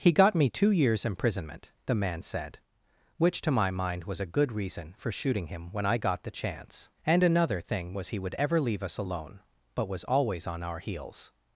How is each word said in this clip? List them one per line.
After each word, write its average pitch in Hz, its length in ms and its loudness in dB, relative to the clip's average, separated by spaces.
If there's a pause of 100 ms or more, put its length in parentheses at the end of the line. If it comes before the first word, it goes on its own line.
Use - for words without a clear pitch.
"He 175 100 6
got 196 220 6
me 143 160 4
two 214 220 2
years' 131 340 4
imprisonment," 95 640 -2 (160)
the 131 80 0
man 92 300 0
said, 76 340 -6 (640)
"which 170 220 2
to 156 100 0
my 107 180 4
mind 90 360 -2
was 92 140 -4
a 92 160 -6
good 143 160 2
reason 92 460 -6
for - 140 -4
shooting 110 340 0
him 85 260 -8
when 104 140 -2
I 110 140 2
got 92 240 -2
the - 80 -8
chance; - 580 -8 (160)
and 175 160 6
another 165 400 4
thing 87 320 -4
was 95 140 -4
he 101 100 -2
would 95 160 -2
ever 147 260 0
leave 117 220 0
us 92 160 -2
alone, 90 440 -4 (340)
but 113 120 0
was 95 180 -4
always 123 420 0
on 85 160 -4
our 85 160 -4
heels. 78 540 -8 (220)